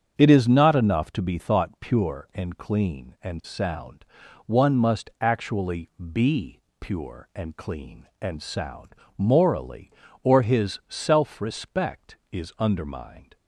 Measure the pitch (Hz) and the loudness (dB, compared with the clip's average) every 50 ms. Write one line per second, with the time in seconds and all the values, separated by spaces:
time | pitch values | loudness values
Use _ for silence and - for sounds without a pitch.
0 | _ _ _ - 147 147 147 135 113 120 123 139 147 160 147 135 117 104 92 78 | _ _ _ 4 8 8 8 8 8 6 4 6 6 6 4 4 2 2 2 0
1 | - - - - 92 87 90 82 - - 110 95 85 - - _ - - 127 117 | -2 -4 -6 -4 -4 -4 -4 -6 -2 0 0 0 0 -2 -8 _ -6 -2 0 0
2 | 98 80 69 67 - _ _ - 92 87 87 - - - 107 104 104 90 73 65 | 0 -2 -6 -8 -14 _ _ -8 -8 -8 -8 -12 -6 -2 -2 0 0 -2 -4 -8
3 | 64 64 - _ - 95 87 82 - - - - 101 90 80 78 62 60 - _ | -14 -18 -20 _ -10 -10 -10 -10 -12 -12 -8 -6 -4 -4 -6 -8 -12 -16 -20 _
4 | - _ _ - - - - - _ - 110 123 135 143 139 123 117 113 110 - | -20 _ _ -20 -20 -20 -20 -20 _ 0 2 4 4 4 4 4 2 2 2 -2
5 | - - _ _ 113 113 117 - - - 120 101 92 90 87 85 82 _ _ - | -4 -16 _ _ -2 -2 -2 -2 -4 -6 -6 -4 -4 -4 -6 -6 -8 _ _ -16
6 | 92 82 80 117 117 139 156 131 80 62 - _ _ _ _ _ - - 101 85 | -14 -6 -2 0 0 0 0 -2 -6 -8 -16 _ _ _ _ _ -8 -8 -6 -6
7 | 71 60 58 64 - _ _ - 87 82 78 - - - 87 76 67 60 57 58 | -6 -10 -14 -18 -20 _ _ -10 -10 -10 -12 -12 -10 -10 -10 -10 -12 -16 -18 -20
8 | - _ _ _ - 95 82 76 - - - 104 85 71 62 - - - - _ | -20 _ _ _ -8 -8 -8 -8 -12 -10 -8 -8 -8 -8 -12 -16 -20 -20 -20 _
9 | - _ _ - 98 107 127 156 185 175 110 76 64 64 60 58 - _ _ _ | -20 _ _ -2 0 4 4 4 4 4 0 -2 -6 -12 -14 -16 -18 _ _ _
10 | - - - _ _ 131 131 135 120 104 127 117 104 98 - - _ _ - - | -20 -20 -20 _ _ 4 4 4 6 4 2 2 2 -2 -4 -10 _ _ -14 -8
11 | - - 156 156 147 - - - 101 113 - - - _ _ 185 180 101 - _ | 0 2 2 2 2 0 -6 -8 -8 -8 -8 -10 -14 _ _ -4 -4 -4 -8 _
12 | _ - - _ _ _ - 92 80 - _ - 110 107 101 85 80 73 67 64 | _ -20 -20 _ _ _ -10 -8 -8 -10 _ -2 0 0 0 -2 -4 -8 -10 -12
13 | 58 53 53 57 - _ _ _ _ | -14 -16 -20 -20 -20 _ _ _ _